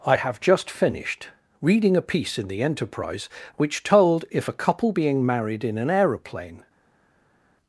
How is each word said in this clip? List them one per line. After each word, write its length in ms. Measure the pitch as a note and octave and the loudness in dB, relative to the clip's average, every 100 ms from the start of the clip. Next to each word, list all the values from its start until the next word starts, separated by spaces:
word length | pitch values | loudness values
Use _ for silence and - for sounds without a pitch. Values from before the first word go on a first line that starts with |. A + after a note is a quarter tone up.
"I 120 | - | 2
have 240 | C3 C3 A#2+ | 2 2 -2
just 320 | - F#3 - | 2 2 0
finished 560 | - E3 B2+ - - - _ _ _ | -2 -2 -2 -8 -10 -12 _ _ _
reading 340 | D3 A3 G#3 | 2 4 4
a 60 | F3+ | 2
piece 380 | - F3 - - | 0 -4 -4 -8
in 80 | G2 | -8
the 160 | G2 | -4
Enterprise 680 | C#3+ D3+ A2 - D#2+ F#2+ - - - - | -2 -2 -6 -6 -8 -8 -12 -18 -18 -4
which 260 | D3+ - | -4 -2
told 420 | - G#3 F3+ E3 - | 4 6 6 2 -2
if 180 | - - | -4 -4
a 60 | |
couple 400 | - - E3+ A#3 | -2 -2 0 0
being 340 | F#3 D3+ C3+ B2+ | 0 0 2 0
married 380 | B2 G#2+ A2 | 0 -2 -4
in 120 | A#2 G#2+ | -4 -2
an 140 | B2+ | -2
aeroplane. 760 | F#3+ F#3+ G#2 - F2 F2 E2+ _ _ _ _ _ _ _ _ _ _ | 2 2 0 -6 -12 -12 -18 _ _ _ _ _ _ _ _ _ _